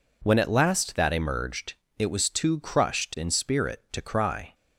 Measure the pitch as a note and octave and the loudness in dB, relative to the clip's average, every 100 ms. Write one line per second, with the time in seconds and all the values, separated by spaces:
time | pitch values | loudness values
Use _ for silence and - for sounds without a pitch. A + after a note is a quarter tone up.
0 | _ _ G#2+ A2 - A2+ E3 F#3 - - | _ _ 2 4 4 2 2 0 -2 0
1 | D#2 E2 D#2 B1 B1 - - - _ - | 2 2 -2 -2 -4 -8 -12 -16 _ -4
2 | G#2 G2 - - D#3+ D#3+ - D3+ A2+ - | -2 0 -2 0 0 0 0 2 2 -2
3 | - - E2+ - - C#3 D2 - _ - | -6 -4 -2 -2 0 -2 -2 -6 _ -12
4 | - A2 G#2+ - - _ _ | -4 -2 0 -2 -10 _ _